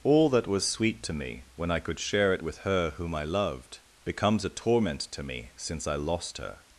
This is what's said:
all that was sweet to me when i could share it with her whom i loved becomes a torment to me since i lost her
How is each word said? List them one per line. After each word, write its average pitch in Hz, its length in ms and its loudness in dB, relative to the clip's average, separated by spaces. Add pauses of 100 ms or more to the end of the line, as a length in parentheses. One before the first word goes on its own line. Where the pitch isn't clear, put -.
all 151 260 8
that 120 180 4
was 98 180 2
sweet 110 380 0
to - 100 -6
me 64 300 -6 (120)
when 85 140 -2
i 82 100 2
could 80 200 -4
share 101 340 2
it 90 80 -2
with 80 200 -6
her 90 320 0
whom 82 220 -6
i 76 120 -4
loved 82 540 -4 (260)
becomes 101 400 2
a 87 40 0
torment 110 520 0 (100)
to - 100 -10
me 64 360 -10
since - 280 -8
i 76 100 -2
lost 78 420 -4
her 50 220 -10 (200)